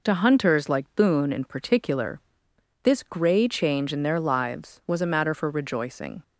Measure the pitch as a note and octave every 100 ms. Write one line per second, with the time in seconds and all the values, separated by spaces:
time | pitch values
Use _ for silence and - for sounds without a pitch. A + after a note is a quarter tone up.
0 | - F#3 A3 C4+ F#3 D3+ C#3+ C#3 C#3 -
1 | G#3 D3+ C#3+ C3 C3 C3+ - - - C3+
2 | A2 - _ _ _ _ _ _ B3 C#4
3 | - E3+ E3+ F#3+ A#3+ - D#3+ C#3 C#3 D3
4 | D3 E3 D#3 C3 A#2+ C3 - - - E3+
5 | F3 D#3 D#3 D#3 D3+ D3 C#3 A#2+ B2 -
6 | C#2+ - _